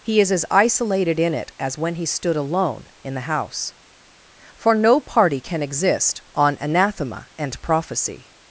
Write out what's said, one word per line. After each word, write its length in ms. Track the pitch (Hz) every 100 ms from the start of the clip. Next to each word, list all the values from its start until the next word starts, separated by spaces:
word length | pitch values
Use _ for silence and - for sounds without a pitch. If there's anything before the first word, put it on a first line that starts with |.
He 180 | - 214
is 120 | 190
as 140 | 185 -
isolated 680 | 190 233 - 226 196 170 160
in 140 | 170
it 200 | 139 - -
as 180 | 139 131
when 180 | 165
he 100 | 170
stood 300 | 165 - 175
alone 540 | 151 143 175 170 110 - -
in 100 | 135
the 140 | 135 131
House. 460 | 151 104 - - - _ _ _ _ _ _ -
For 180 | - 226
no 260 | 220 220 277
party 400 | - - 180 139
can 220 | - 165
exist 600 | 143 139 185 110 - - -
on 240 | - 147 143
anathema 720 | 147 165 202 - 135 92 - -
and 240 | 143 -
prophecy. 720 | - 160 160 123 - 92 - _ _